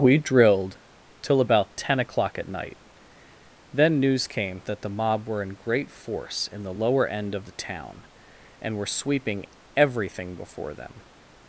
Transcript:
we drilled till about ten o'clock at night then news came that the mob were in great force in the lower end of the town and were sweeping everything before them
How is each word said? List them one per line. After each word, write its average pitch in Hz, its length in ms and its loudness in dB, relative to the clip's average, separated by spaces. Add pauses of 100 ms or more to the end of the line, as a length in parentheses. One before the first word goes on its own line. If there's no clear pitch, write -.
we 135 160 8
drilled 107 600 6 (440)
till 135 200 2
about 110 360 2
ten 135 220 -2
o'clock 113 400 -2
at 87 100 -8
night - 300 -10 (920)
then 151 280 4
news 135 260 2
came 95 400 -6
that 104 160 -6
the 110 80 -6
mob 110 380 -2
were 107 160 -4
in 95 100 -8
great 117 380 -4
force - 600 -8
in 104 120 -12
the 95 100 -8
lower 113 340 0
end 101 280 -6
of 101 140 -8
the - 120 -16
town 65 460 -12 (580)
and 110 160 -6
were 101 80 -4
sweeping 123 600 -4 (300)
everything 104 600 0
before 90 360 -10
them - 300 -16 (460)